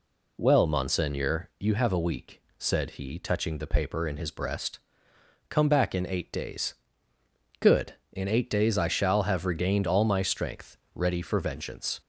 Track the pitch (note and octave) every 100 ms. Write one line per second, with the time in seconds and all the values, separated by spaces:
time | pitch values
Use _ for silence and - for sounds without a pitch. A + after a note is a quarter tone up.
0 | _ _ _ - A#2+ C#3 E2 D2 C2+ -
1 | D2+ C#2 C#2 D#2+ - _ G#2 G#2 B2 F2+
2 | E2+ C2+ - - _ _ - D#2+ D2 -
3 | C2+ E2 - F2+ E2+ D#2 D#2 D2+ D2 D#2+
4 | E2 D2 D#2 - - C#2+ - - _ _
5 | _ _ _ _ _ - D3+ C#3+ A2+ F#2
6 | F2+ F#2 - F2+ A#1+ G1+ - - _ _
7 | _ _ _ _ _ _ G#3+ F#2 - -
8 | _ F#2+ F#2+ A2+ - G#2 A2 G#2 E2+ -
9 | F#2+ G#2 G2 F2+ F#2 E2 F2+ G2+ F2+ F#2+
10 | A2 F#2+ F#2+ - D2 A1+ - - _ -
11 | F2+ F2 E2+ G2+ D#2+ C#2 - G#1+ - -